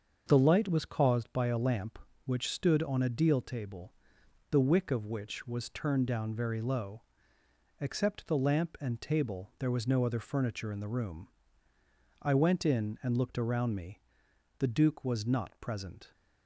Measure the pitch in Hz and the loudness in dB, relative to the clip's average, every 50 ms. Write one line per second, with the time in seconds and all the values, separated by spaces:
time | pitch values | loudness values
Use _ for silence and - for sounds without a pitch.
0 | _ _ _ _ _ - 147 135 131 131 180 208 220 - 170 156 - _ - - | _ _ _ _ _ 4 6 6 8 6 6 4 4 2 -2 -2 -2 _ 0 2
1 | 147 131 123 120 113 - _ 127 123 120 120 113 120 127 120 104 95 113 _ - | 4 4 4 2 -2 -2 _ -2 0 0 0 0 2 0 0 0 -2 -6 _ -14
2 | - _ _ _ _ - 127 123 - - - - - 175 160 151 160 143 135 127 | -20 _ _ _ _ -4 -4 -2 -4 -6 -8 0 2 2 2 4 2 0 0 0
3 | 127 127 117 113 160 160 147 127 - - 127 120 104 98 101 87 90 101 _ _ | 0 0 0 2 4 4 4 2 0 -4 -8 -8 -8 -8 -10 -12 -14 -14 _ _
4 | _ _ _ _ _ _ _ _ _ _ - 143 131 135 160 190 185 - 131 117 | _ _ _ _ _ _ _ _ _ _ 2 4 4 4 2 2 2 0 -4 -4
5 | 104 104 113 104 104 107 - - - 120 120 120 120 - _ - - 147 139 131 | -2 -6 -8 -8 -8 -10 -12 -12 -8 -6 -6 -6 -6 -8 _ -6 -4 -2 0 0
6 | 127 120 120 113 110 110 110 107 120 113 113 113 113 127 135 123 101 98 104 113 | 0 0 -2 -2 -2 -4 -4 -4 -4 -4 -4 -4 -2 -2 -2 -2 -4 -6 -12 -16
7 | _ _ _ _ _ _ _ _ _ _ _ _ _ _ _ _ 143 135 - - | _ _ _ _ _ _ _ _ _ _ _ _ _ _ _ _ -8 -6 -2 -2
8 | 208 208 - - - - 165 139 131 143 143 156 170 - - - 147 127 117 - | -2 -2 -2 -4 -4 -2 0 2 2 2 2 2 0 -2 -6 -6 -4 -4 -4 -4
9 | - - 156 156 143 113 98 90 92 - _ _ 135 127 123 123 110 117 135 131 | -2 -2 0 0 0 -2 -4 -8 -10 -14 _ _ -2 -2 0 0 0 2 2 2
10 | 123 120 110 117 - - - 139 131 117 - - - 107 104 101 104 104 113 123 | 2 2 0 -4 -6 -2 -2 0 0 0 -2 -4 -6 -6 -6 -6 -6 -4 -4 -4
11 | 117 98 80 80 98 - _ _ _ _ _ _ _ _ _ _ _ _ _ _ | -4 -4 -8 -12 -14 -16 _ _ _ _ _ _ _ _ _ _ _ _ _ _
12 | _ _ _ _ - 147 139 135 151 170 185 175 - 160 131 113 107 107 107 - | _ _ _ _ 0 2 4 4 4 4 2 2 2 2 2 2 0 -2 -6 -4
13 | - 127 120 120 127 - - 123 117 113 120 120 123 120 107 95 85 90 101 _ | -2 0 0 0 0 -2 -2 -4 -2 -2 0 0 0 -2 -2 -4 -6 -10 -14 _
14 | _ _ _ _ _ _ _ _ _ _ _ _ 139 127 107 151 156 156 147 - | _ _ _ _ _ _ _ _ _ _ _ _ -2 -2 2 2 2 2 2 -2
15 | - 127 123 110 104 117 131 123 92 - _ _ - - 113 101 95 90 85 - | -4 -4 -4 -2 0 0 0 0 -2 -6 _ _ -8 -8 -6 -6 -8 -10 -14 -16
16 | - - _ _ _ _ _ _ _ | -20 -20 _ _ _ _ _ _ _